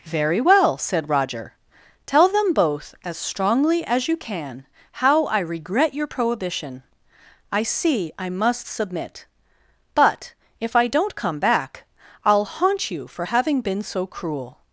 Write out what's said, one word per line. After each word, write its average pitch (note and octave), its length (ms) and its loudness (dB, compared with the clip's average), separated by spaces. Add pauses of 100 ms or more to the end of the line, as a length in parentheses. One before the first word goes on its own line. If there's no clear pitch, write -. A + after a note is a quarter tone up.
"Very D#3+ 360 0
well," D4 380 6
said D#3 300 -2
Roger. C3 440 -2 (540)
"Tell D#4 200 6
them G4+ 260 2
both D#3 420 0 (100)
as F3 120 -6
strongly C#4 680 0
as B3 220 -2
you D#4+ 100 0
can C#3+ 480 -8 (280)
how D4+ 320 2
I G#3+ 140 0
regret F3 540 -2
your D4 140 -4
prohibition. F#3+ 760 -4 (680)
I G#3+ 120 0
see A3 540 0
I F#3 120 -6
must G#3 380 0
submit. F3 580 -6 (680)
But - 400 2 (260)
if A3+ 160 -6
I A#3+ 120 4
don't D#4+ 280 0
come D#3 240 -4
back, D#3+ 440 0 (420)
I'll G#3 200 4
haunt F#4+ 440 -2
you C#3 180 -8
for E3+ 180 -8
having B3+ 380 0
been G3 220 -2
so F#3 240 -4
cruel." C#3 520 -6 (140)